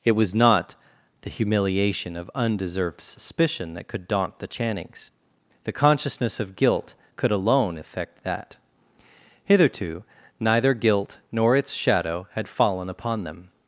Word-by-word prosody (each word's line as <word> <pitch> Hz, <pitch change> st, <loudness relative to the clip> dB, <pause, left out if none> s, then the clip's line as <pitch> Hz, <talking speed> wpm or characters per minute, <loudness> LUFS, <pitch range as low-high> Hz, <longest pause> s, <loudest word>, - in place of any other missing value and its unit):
It 115 Hz, -, +5 dB
was 110 Hz, -3 st, +2 dB
not 110 Hz, -5 st, +5 dB, 0.5 s
the -, -, -9 dB
humiliation 100 Hz, -4 st, 0 dB
of 85 Hz, 0 st, -10 dB
undeserved 95 Hz, -, -2 dB
suspicion 155 Hz, -, -2 dB
that 85 Hz, -, -11 dB
could 90 Hz, -, -8 dB
daunt 95 Hz, -3 st, -1 dB
the -, -, -8 dB
Channings: 115 Hz, -4 st, -6 dB, 0.5 s
the -, -, -4 dB
consciousness 145 Hz, -4 st, +2 dB
of 95 Hz, -2 st, -5 dB
guilt -, -, +1 dB, 0.2 s
could -, -, 0 dB
alone 105 Hz, -2 st, +2 dB
effect 75 Hz, -, -10 dB
that. -, -, -6 dB, 0.9 s
Hitherto, 140 Hz, -, +3 dB, 0.4 s
neither 115 Hz, +4 st, +4 dB
guilt 105 Hz, -4 st, +1 dB
nor 115 Hz, +3 st, +4 dB
its 140 Hz, 0 st, 0 dB
shadow 85 Hz, -1 st, 0 dB
had 110 Hz, -, -4 dB
fallen 95 Hz, -2 st, 0 dB
upon 110 Hz, +1 st, -4 dB
them. 85 Hz, +3 st, -12 dB
105 Hz, 135 wpm, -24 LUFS, 90-115 Hz, 0.9 s, It